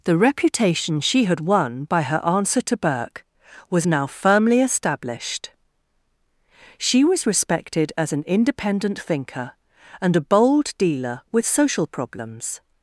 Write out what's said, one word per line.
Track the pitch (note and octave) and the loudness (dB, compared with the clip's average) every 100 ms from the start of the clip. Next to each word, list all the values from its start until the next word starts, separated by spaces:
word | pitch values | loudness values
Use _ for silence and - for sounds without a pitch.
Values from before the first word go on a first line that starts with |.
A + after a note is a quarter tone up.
The | - E3 | 2 4
reputation | A#3+ - E4 - G#3 E3 - D#3 | 4 2 -2 2 0 0 -2 -2
she | - B3+ | 0 0
had | G3+ E3 | 2 0
won | D#3+ G3+ C3+ B2 | 0 0 0 -6
by | D3 F3 | -2 -2
her | B2+ D#3 | 0 -2
answer | E3+ F#3+ G3 B3+ | 0 0 0 -2
to | - | -2
Burke | A#3+ E3 B2+ A2+ - _ _ _ - - | -2 -2 -2 -6 -12 _ _ _ -20 -2
was | F3 | -2
now | E3+ D3+ C#3 | 0 0 -2
firmly | - F#3+ G#3 A3 A#3+ | 0 4 4 4 4
established. | C4 - F3 D3 B2 A#2 - - - _ _ _ _ _ _ _ _ _ _ _ - _ | 2 0 -4 -4 -6 -8 -8 -10 -12 _ _ _ _ _ _ _ _ _ _ _ -20 _
She | - B3 | 0 4
was | D4 F#4 - | 4 4 0
respected | - - E3+ - E3 D3+ - | -2 0 -2 -2 -2 -2 -2
as | D#3 | -2
an | C#3+ | -4
independent | D3+ G3 A#3+ - G#3+ G3 G3+ G3+ | 0 2 2 0 -2 -2 -2 -6
thinker | - D3+ B2+ C3+ B2 _ _ _ - - | -4 -4 -4 -10 -12 _ _ _ -20 -2
and | F#3 | 2
a | F3 | 2
bold | C#3+ G3+ B3 D4 - - | 4 4 6 4 0 -2
dealer | F#3 C#3 B2+ A#2+ _ | -2 0 -6 -8 _
with | A3+ | -2
social | - - D4 - | 0 0 0 0
problems. | E3 - B2 B2 A2+ A2+ - - _ _ | -4 -4 -8 -8 -12 -12 -12 -14 _ _